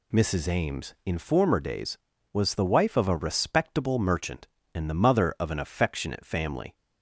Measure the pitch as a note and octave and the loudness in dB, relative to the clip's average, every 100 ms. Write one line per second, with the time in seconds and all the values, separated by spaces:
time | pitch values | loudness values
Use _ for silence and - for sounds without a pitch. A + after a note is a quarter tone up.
0 | _ A2 G#2+ F#2 D#2 F2+ D#2 C#2 - - | _ 2 2 0 0 0 -2 -4 -10 -10
1 | - F2 - E3 G3 F#2+ C#2 G#1 - - | -4 -4 2 2 4 2 0 -8 -8 -12
2 | _ _ _ G2+ G2+ - F#2 B2 A3 C3 | _ _ _ -2 -2 0 2 2 2 0
3 | F#2+ E2+ D#2+ - - D#3+ - - C3 B2+ | 0 0 -2 -4 -2 -2 0 -4 -2 0
4 | F#2 F2 - B1+ - _ _ F2 D#2 D#2+ | 2 0 -2 -12 -16 _ _ -6 -4 2
5 | A#2+ A#2 F2 - D#2+ D2+ C#2 - B2 - | 4 4 2 0 -4 -4 -8 -2 -2 -2
6 | - B1+ - E2+ D#2 C2 - _ _ _ | -8 -10 -6 -4 -4 -6 -10 _ _ _